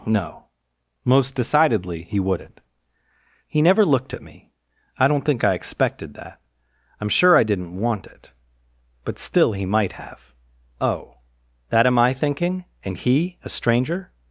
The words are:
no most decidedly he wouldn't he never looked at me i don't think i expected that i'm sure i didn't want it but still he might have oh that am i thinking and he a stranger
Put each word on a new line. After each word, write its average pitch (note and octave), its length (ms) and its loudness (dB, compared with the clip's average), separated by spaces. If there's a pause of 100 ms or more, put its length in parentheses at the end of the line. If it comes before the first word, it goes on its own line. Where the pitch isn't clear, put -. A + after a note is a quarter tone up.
no F#2+ 400 -2 (600)
most C3 300 2
decidedly G#2+ 680 0
he G2+ 160 -4
wouldn't F#2 420 -4 (880)
he D3+ 140 0
never F#3+ 240 4
looked C#3 280 0
at - 100 -10
me E2+ 300 -20 (480)
i C3 100 2
don't C#3+ 160 0
think C3+ 200 0
i G2 100 2
expected - 600 -4
that - 240 -14 (600)
i'm G#2+ 100 -2
sure F3+ 280 4
i C3 60 4
didn't F#2 340 -2
want G#2+ 300 -2
it - 240 -20 (760)
but G#2 140 -4
still D#3 340 2
he F#2+ 120 -2
might G#2 280 0
have - 400 -18 (460)
oh G#2 400 -4 (500)
that A#2 180 4
am B2+ 120 2
i B2 140 2
thinking F3 520 -4 (180)
and F#2 140 -6
he D#3 460 0
a - 60 -10
stranger C3 600 -2 (200)